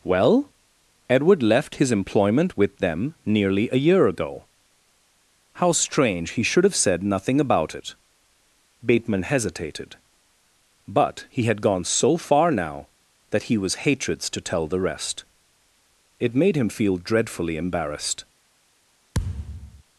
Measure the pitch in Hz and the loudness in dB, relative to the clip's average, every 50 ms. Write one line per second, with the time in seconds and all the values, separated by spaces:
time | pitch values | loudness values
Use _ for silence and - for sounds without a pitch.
0 | _ 85 90 92 104 139 208 269 285 - _ _ _ _ _ _ _ _ _ _ | _ 0 2 4 4 4 4 2 0 -2 _ _ _ _ _ _ _ _ _ _
1 | _ - 123 135 143 175 202 160 123 104 110 131 - - - - 151 127 120 101 | _ 2 2 4 6 4 4 4 4 4 4 2 2 -2 -2 -2 0 2 2 0
2 | 95 - - 113 98 101 110 139 175 180 - - 101 95 _ _ 98 90 78 82 | -2 0 2 2 4 4 4 2 0 0 2 0 0 0 _ _ -2 -2 -2 -4
3 | 113 151 165 _ _ 101 107 107 101 98 95 98 113 - 127 131 139 160 190 190 | -6 -6 -8 _ _ 0 2 2 2 2 2 0 0 0 0 2 2 4 4 4
4 | 147 104 87 - 82 71 69 62 - _ _ _ _ _ _ _ _ _ _ _ | 4 2 2 -2 -6 -6 -6 -14 -18 _ _ _ _ _ _ _ _ _ _ _
5 | _ _ _ _ _ _ _ _ _ _ _ - 180 175 165 - - - - - | _ _ _ _ _ _ _ _ _ _ _ 0 0 2 2 0 -2 0 2 2
6 | 139 113 92 85 82 82 - - 113 - - 180 180 202 - - - 104 90 82 | 2 2 0 -2 -6 -4 -4 -2 -2 2 2 4 2 2 2 2 2 2 2 2
7 | 95 101 98 95 - - 131 147 151 123 110 87 78 - - 69 - - - _ | 0 0 0 0 0 0 0 0 2 2 2 0 0 -2 -6 -12 -14 -14 -18 _
8 | _ _ _ _ _ _ _ _ _ _ _ _ _ _ _ _ - 117 120 113 | _ _ _ _ _ _ _ _ _ _ _ _ _ _ _ _ 0 2 2 2
9 | - - 104 95 87 - 147 131 107 107 - - 87 76 - - - - - _ | 2 -2 -4 -2 -2 -2 -2 -2 -2 -4 -6 -8 -10 -10 -10 -14 -16 -16 -18 _
10 | _ _ _ _ _ _ _ _ _ _ _ _ _ _ _ _ _ - 101 143 | _ _ _ _ _ _ _ _ _ _ _ _ _ _ _ _ _ -2 0 0
11 | 127 69 - - - _ - 131 110 117 107 104 104 110 98 90 85 - - - | 0 0 -2 -12 -18 _ -4 -2 0 0 0 2 2 0 0 0 -2 -2 -2 2
12 | - 120 160 175 - - 143 143 165 175 147 98 85 78 73 71 71 _ _ _ | 2 2 2 0 2 2 4 4 4 2 2 -2 -4 -6 -8 -12 -16 _ _ _
13 | _ _ _ _ _ _ - 104 - - 123 104 95 90 - - - 151 139 127 | _ _ _ _ _ _ -4 -4 0 0 -2 0 0 -2 -4 -2 -2 -2 -2 -2
14 | - - - - - - - 104 - - - 85 80 78 90 92 92 85 69 - | -2 -6 -4 -6 -6 -8 -8 -8 -8 -6 -4 -4 -4 -2 -2 -2 -2 -4 -4 -6
15 | - - - - - _ _ _ _ _ _ _ _ _ _ _ _ _ _ _ | -10 -10 -10 -12 -14 _ _ _ _ _ _ _ _ _ _ _ _ _ _ _
16 | _ _ _ _ 120 120 113 131 165 202 175 151 120 98 - - 110 98 92 90 | _ _ _ _ -4 -2 0 2 2 2 2 0 -2 -2 -2 0 0 0 0 -2
17 | 87 - 113 110 113 110 - - 87 82 80 78 82 90 87 87 78 73 73 - | -2 0 0 0 0 -2 -6 -6 -6 -4 -4 -4 -4 -4 -4 -4 -4 -6 -8 -8
18 | - - - - - _ _ _ _ _ _ _ _ _ _ _ _ _ _ _ | -8 -8 -8 -10 -12 _ _ _ _ _ _ _ _ _ _ _ _ _ _ _
19 | _ _ _ - - - - - - - - - - - - - _ _ _ | _ _ _ -6 -6 -6 -10 -10 -12 -14 -16 -18 -18 -20 -20 -20 _ _ _